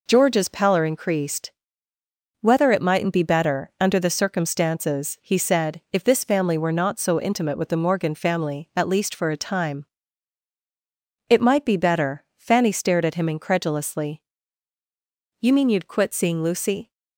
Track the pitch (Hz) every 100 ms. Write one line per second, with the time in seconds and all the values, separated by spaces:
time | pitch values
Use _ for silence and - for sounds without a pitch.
0 | - 233 269 240 185 - 202 180 160 156
1 | - 160 143 - - _ _ _ _ _
2 | _ _ _ _ 208 262 285 220 180 185
3 | 190 180 165 165 165 135 151 _ 190 190
4 | 175 - 196 196 165 - 165 160 160 143
5 | 147 - _ 185 - 175 156 156 _ 190
6 | - 262 - 196 185 160 160 165 185 226
7 | - 165 - 202 156 139 160 165 170 190
8 | 160 156 170 170 151 143 - - 170 196
9 | 202 - 165 151 - 190 160 143 - _
10 | _ _ _ _ _ _ _ _ _ _
11 | _ _ _ 226 233 285 285 190 175 170
12 | 139 147 _ _ - 233 233 190 - 175
13 | 165 175 165 156 - 185 170 151 147 -
14 | 151 151 _ _ _ _ _ _ _ _
15 | _ _ _ _ 233 277 262 202 - -
16 | 196 - 175 165 160 180 - 202 226 _
17 | _